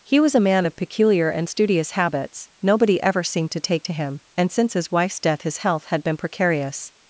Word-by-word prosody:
He 280 - +3
was 305 -1 +4
a 255 - +5
man 190 -3 +3
of 165 - -5
peculiar 185 -3 +2
and 160 +2 -4
studious 195 -7 +1
habits; 170 -8 -3
nobody 205 -1 +3
ever 190 -2 +1
seemed 165 -1 -2
to 165 - -4
take 165 -1 -1
to 180 - -4
him; 145 -2 -6 0.2
and 180 0 +1
since 235 +1 0
his 175 -2 -3
wife's 175 +2 0
death, 155 -3 0
his 160 -2 -4
health 175 -6 -1
had 165 -4 -3
been 160 -1 -2
precarious. 160 -5 -2
175 Hz, 220 wpm, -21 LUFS, 160-195 Hz, 0.2 s, a